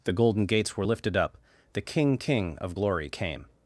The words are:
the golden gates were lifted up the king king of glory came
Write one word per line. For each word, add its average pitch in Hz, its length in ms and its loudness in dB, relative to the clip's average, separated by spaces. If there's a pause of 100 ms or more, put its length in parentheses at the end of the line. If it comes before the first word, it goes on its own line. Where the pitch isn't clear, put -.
the 104 100 0
golden 107 340 4
gates 107 280 0
were 98 100 0
lifted 101 340 0
up 82 180 0 (380)
the 104 80 -2
king 143 340 2
king 107 440 -2
of 87 140 -6
glory 90 380 -2
came 73 380 -8 (180)